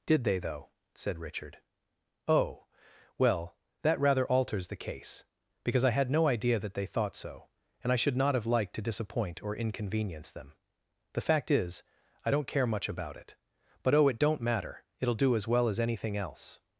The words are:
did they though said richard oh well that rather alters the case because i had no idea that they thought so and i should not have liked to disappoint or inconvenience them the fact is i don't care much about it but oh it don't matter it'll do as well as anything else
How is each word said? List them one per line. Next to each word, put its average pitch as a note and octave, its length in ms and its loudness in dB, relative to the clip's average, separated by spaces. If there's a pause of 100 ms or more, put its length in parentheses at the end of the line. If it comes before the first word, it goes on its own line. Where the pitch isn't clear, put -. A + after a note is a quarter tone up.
did D3+ 160 4
they G2 160 2
though D#2 300 -6 (260)
said F2+ 240 -2
richard D2+ 400 -10 (680)
oh A2 380 2 (540)
well F#2+ 360 2 (280)
that D#3+ 160 2
rather C#3 280 2
alters B2 400 0
the G2 100 -8
case - 480 -6 (360)
because B2 220 2
i B2+ 60 4
had B2+ 200 0
no D#3+ 160 2
idea A#2+ 320 0
that G2+ 160 -6
they G2 120 -2
thought G#2+ 300 -2
so - 320 -8 (360)
and A#2+ 80 0
i B2+ 40 2
should B2 200 0
not C3+ 180 2
have A2+ 120 0
liked A2+ 280 0
to - 80 -4
disappoint G#2+ 640 -4
or G#2+ 100 -4
inconvenience G#2 760 -4
them C#2 220 -12 (600)
the - 120 -2
fact D#3 240 0
is G2 340 0 (420)
i A#2 60 2
don't C#3+ 180 0
care C3+ 180 0
much A2 240 -2
about E2+ 260 -8
it - 200 -20 (480)
but C3 100 4
oh D3 160 6
it A#2 80 -2
don't D3+ 240 2
matter G#2+ 420 -2 (160)
it'll A#2+ 140 2
do C3 200 4
as A2 140 0
well A#2+ 220 4
as G2+ 100 0
anything A2+ 380 -2
else - 420 -6 (200)